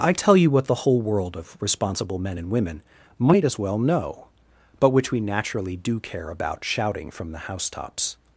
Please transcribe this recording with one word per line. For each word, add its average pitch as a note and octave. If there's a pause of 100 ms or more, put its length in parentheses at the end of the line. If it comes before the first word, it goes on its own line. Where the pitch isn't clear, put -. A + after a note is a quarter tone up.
I E3
tell G3+
you E3+
what C3+
the -
whole B2
world G2+
of -
responsible F#2+
men F2+
and F2
women F#2 (360)
might D#3
as C3+
well G#2
know, B2 (500)
but C3+
which B2+
we B2+
naturally G2+
do A2+
care E2+
about E2
shouting G2+
from E2
the D#2+
housetops. - (200)